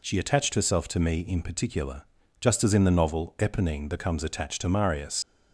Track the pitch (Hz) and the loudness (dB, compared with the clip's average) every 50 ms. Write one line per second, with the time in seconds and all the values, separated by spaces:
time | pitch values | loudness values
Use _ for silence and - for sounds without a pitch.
0 | - - - 92 85 - - 143 - - - 107 95 - 98 85 82 - - 90 | -6 -2 -2 -2 0 2 0 0 0 0 -2 0 0 2 0 0 -2 -2 -2 0
1 | 85 82 82 82 85 80 92 85 - - 82 - 123 113 - - 71 67 65 69 | 0 0 0 -2 -4 -4 -4 -4 -4 -4 -6 -6 -6 -4 -4 -6 -6 -6 -8 -14
2 | - _ _ _ _ _ _ _ - 123 117 - - 104 101 101 98 92 90 87 | -16 _ _ _ _ _ _ _ 0 0 2 4 2 4 6 6 6 6 6 6
3 | 82 78 78 80 82 - _ - 107 104 - - 98 82 76 73 73 76 85 - | 4 4 2 -4 -6 -6 _ -2 -2 -2 0 0 -2 0 -2 -4 -6 -6 -8 -4
4 | - 92 85 78 76 78 - - 82 78 - - - 90 92 104 104 95 78 71 | -2 -2 -2 -2 -4 -6 -6 -6 -8 -6 -6 -4 0 0 2 2 2 0 0 -2
5 | 71 69 - - - _ _ _ _ _ | -6 -8 -8 -8 -8 _ _ _ _ _